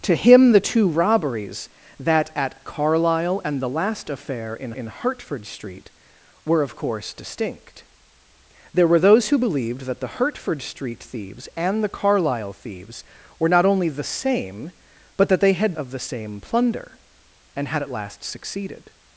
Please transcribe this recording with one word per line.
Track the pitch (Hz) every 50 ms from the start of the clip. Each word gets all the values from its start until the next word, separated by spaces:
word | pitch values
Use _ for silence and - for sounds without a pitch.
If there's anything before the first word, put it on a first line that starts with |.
| -
To | - 175
him | - - 240 247 254 262 247
the | 220 196
two | - - - 226 214
robberies, | 180 147 160 170 202 226 214 165 139 120 110 104 101 104 - - - _ _ - - - -
that | 127 160 160 160 156 - -
at | 151 139 131 - - -
Carlisle | - - - 147 156 160 165 165 165 165 165 170 175 185 196 -
and | 151 147 135
the | 131 123
last | 131 156 180 214 220 - - -
affair | 143 131 - - 135 117 113 110 113
in | - 131 117
in | 113 131 117
Hertford | 110 - - - 247 254 - - - 151 117 104
Street, | - - - - 101 90 - - - _ _ _ _ _ _ _ _ _ _ _
were | 151 165 160
of | 147 131 -
course | - - 131 113 107 - -
distinct. | - - 107 - - - 226 190 104 78 - - - - - _ _ _ _ _ _ _ _ _ _ _ _ _ _ - - -
There | - 175 175 160
were | 170 165
those | 165 202 214 247 233 -
who | 294 262
believed | 247 220 160 139 117 113 123 135
that | 135 127 123 -
the | 127 117
Hertford | - - 247 294 285 - - - 160 143
Street | - - - - 143 123 117 -
thieves | - - - 113 101 95 104 120 - - _
and | 165 165 185 202 220 214
the | 202
Carlisle | - - - 202 208 202 170 147 127 117 107 98 98
thieves | _ _ 117 95 90 90 110 117 - - - - - - - - _
were | 160 165
not | 180 175 175
only | 196 202 190 180 165
the | 139 135 139
same, | - - - - 262 262 185 104 95 95 101 123 175 - _ _ _ _ _ _ _ _ -
but | 190 -
that | 190 160
they | 196 196
had | 190 156 208 208 165
of | 160 139 123
the | 127 123
same | - - 135 117 110 107 104 101
plunder, | - - - 233 247 240 214 - - - - _ _ _ _ _ _ _ _ _ _ _ _
and | 143 143 127
had | 151 151
at | 143 139
last | 127 110 104 101 - - -
succeeded. | - - - - - - 202 202 - - - - - _ _ _ _ _